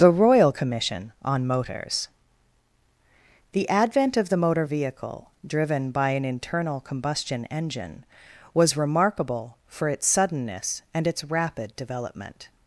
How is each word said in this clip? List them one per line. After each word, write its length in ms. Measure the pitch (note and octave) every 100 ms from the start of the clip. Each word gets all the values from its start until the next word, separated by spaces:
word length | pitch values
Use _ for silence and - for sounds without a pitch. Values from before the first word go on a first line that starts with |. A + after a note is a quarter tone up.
THE 80 | F3
ROYAL 440 | E3+ A3+ B3+ D#3
COMMISSION 600 | - C3 A#2 - F2+ A2 _ -
ON 200 | C3+ B2+
MOTORS. 600 | B2+ B2 - - - - _ _ _ _ _ _ _ _ _ _ _ _ _ _
The 160 | G3 -
advent 480 | G3 A3+ C#4 C4+ B3
of 140 | F#3+
the 80 | F#3
motor 260 | E3+ E3
vehicle, 680 | D3+ D3 C3+ - G#2+ - - _
driven 460 | D3 D3+ D3+ D3 C3
by 200 | C3 C3+
an 140 | C3+
internal 560 | C3+ B2 - E3+ E3 C#3
combustion 680 | - C#3 D3 D3+ - B2 A#2
engine, 580 | D#3 D#3+ B2+ E2+ - - - - - -
was 220 | E3 E3 C#3+
remarkable 840 | D3 D#3+ G3 - C#3 A#2+ A#2 - _
for 220 | - C#3
its 180 | - -
suddenness 760 | - F#3+ D#3 A#2 F#2 - - _
and 140 | E3 D#3+
its 160 | D#3+
rapid 500 | D3 D#3+ E3 - G#2+
development. 760 | - B2 B2 A#2+ - G2 - - _